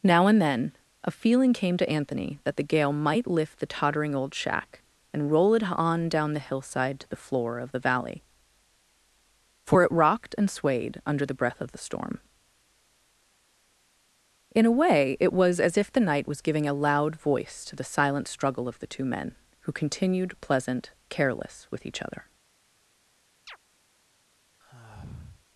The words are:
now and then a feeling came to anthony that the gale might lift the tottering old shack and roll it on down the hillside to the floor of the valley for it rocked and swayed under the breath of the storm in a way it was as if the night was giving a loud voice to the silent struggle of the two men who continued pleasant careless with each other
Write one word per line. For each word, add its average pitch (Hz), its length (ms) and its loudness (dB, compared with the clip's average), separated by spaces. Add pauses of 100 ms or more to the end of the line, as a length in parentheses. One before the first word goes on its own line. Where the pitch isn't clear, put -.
now 175 220 8
and 208 160 6
then 139 340 0 (280)
a 180 80 -2
feeling 247 420 4
came 180 240 0
to 180 120 0
anthony 143 540 -4
that 143 140 -4
the 147 120 -4
gale 147 240 2
might 151 340 0
lift 165 320 -4
the - 80 -6
tottering 147 480 -2
old 135 180 -4
shack - 480 -6 (320)
and 147 180 -2
roll 180 220 4
it 226 100 2
on 165 460 0
down 151 240 0
the 151 60 -4
hillside 135 600 -4
to - 100 -20
the - 60 -8
floor 120 440 -4
of 127 120 -10
the 131 80 -4
valley 127 440 -2 (1400)
for 180 200 6
it - 80 2
rocked 165 480 2
and 202 100 2
swayed - 560 -2
under 143 180 -2
the 139 120 -4
breath 123 260 -4
of 127 100 -8
the - 60 -18
storm - 420 -8 (2250)
in 226 100 6
a 233 60 6
way 233 480 4
it - 140 2
was 180 260 4
as - 180 2
if 208 140 0
the 226 160 2
night 147 200 0
was 147 140 -6
giving 151 260 0
a 143 80 0
loud 147 420 0
voice - 500 -2
to - 100 -16
the 135 80 -8
silent 143 420 0
struggle 123 440 -4
of - 100 -16
the - 80 -12
two - 160 -8
men 120 320 -6 (260)
who - 120 -6
continued 185 680 -2
pleasant 127 520 -2 (180)
careless - 600 -4
with - 160 -10
each - 160 -10
other - 280 -14 (3250)